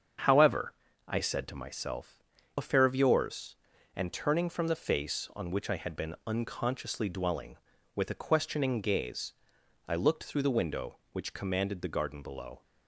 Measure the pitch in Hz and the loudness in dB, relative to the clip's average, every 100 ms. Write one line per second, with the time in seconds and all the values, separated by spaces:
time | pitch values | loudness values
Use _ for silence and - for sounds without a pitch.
0 | _ - - 135 151 - - _ _ _ | _ 0 6 8 8 6 -6 _ _ _
1 | - 92 - 71 67 69 65 - - 60 | -4 -2 0 -2 -4 -8 -8 -6 -6 -6
2 | - _ _ _ _ - - 135 131 131 | -8 _ _ _ _ -8 2 4 4 6
3 | 135 95 57 - - - _ _ _ - | 6 4 2 -8 -14 -18 _ _ _ -6
4 | 90 - - 160 175 - 165 165 - 76 | -6 -2 0 0 0 -2 -2 -2 0 -2
5 | 73 - - - 87 95 - 90 87 85 | 0 -6 -8 -8 -2 -2 -2 -4 -4 -4
6 | 80 - - 113 117 - 120 127 123 - | -6 -6 -4 -2 -2 -2 -2 -2 -8 -4
7 | 104 92 90 78 60 - _ _ _ - | -2 0 0 0 -6 -16 _ _ _ -2
8 | 98 - - 156 - 151 131 123 104 95 | -2 -4 0 0 2 -2 0 0 2 0
9 | 62 58 - _ _ _ _ _ - 85 | 0 -8 -12 _ _ _ _ _ -4 2
10 | 117 160 - 147 139 117 82 69 64 - | 2 0 -4 -2 2 2 0 -2 -6 -12
11 | _ 92 - - 95 92 98 95 87 78 | _ -8 -8 -6 -2 0 0 -2 -2 -2
12 | 76 73 73 67 62 64 _ _ | -2 -6 -10 -10 -10 -14 _ _